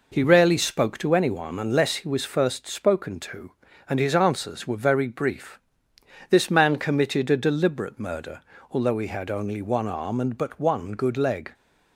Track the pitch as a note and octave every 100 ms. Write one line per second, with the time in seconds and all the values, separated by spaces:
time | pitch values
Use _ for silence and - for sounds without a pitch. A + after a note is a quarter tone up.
0 | _ D3+ C#3 F3 F3 E3 - - A2+ -
1 | D3+ E3+ D#3 F2+ E2 F#2 A2 C3+ - -
2 | D#3 C3+ - - C3 - - - G2+ F#2+
3 | - F2+ - E2 F#2 _ _ - - C3
4 | C#3 E3 F#3 C#3 - - - A2 C3+ C#3
5 | C3 A2+ C#3+ F#2 - - _ _ _ _
6 | _ - - F#3 - E3 D3+ C#3+ - C#3+
7 | C#3 C#3+ C3+ C#3 D#3 D3 F3 C#3 - -
8 | G2+ D#2+ D#2 D#2 _ - - C3+ A#2+ A2
9 | G2+ G2+ F#2+ G2+ G#2 G#2 G2 A#2+ G#2+ E2
10 | E2 B2 B2+ A#2 D3+ - D3+ C3 F2+ G#2
11 | B2+ A#2+ C#3 F#2+ D2+ _ _ _ _